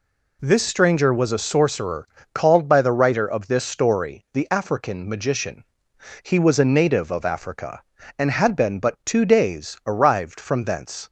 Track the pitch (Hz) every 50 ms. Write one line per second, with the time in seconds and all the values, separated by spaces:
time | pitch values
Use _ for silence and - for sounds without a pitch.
0 | _ _ _ _ _ _ _ _ 139 135 190 233 - - - - 180 175 170 147
1 | 143 135 127 113 127 110 113 104 - - - 147 151 139 - - 110 90 82 76
2 | - _ _ - - _ _ - - 156 165 175 151 143 151 143 123 127 120 120
3 | 127 127 123 113 107 98 - 110 98 - 123 127 - - - - 135 117 107 95
4 | 87 73 69 - _ _ - 131 151 _ 185 202 190 - 151 110 - 117 101 90
5 | 90 101 110 107 101 131 139 - - - 69 - _ _ _ _ _ _ _ _
6 | - - - - _ - 185 180 165 165 135 143 135 131 135 151 170 170 139 101
7 | 82 80 90 85 80 87 82 78 - 87 82 - - - 50 - _ _ _ _
8 | - - _ - 143 143 131 - 185 233 202 - 117 104 98 95 - 117 - _
9 | _ - - 226 226 185 220 226 156 98 85 78 78 - - - _ 107 104 104
10 | 135 147 120 98 87 80 - - - - 135 123 113 101 95 76 65 - - -
11 | - -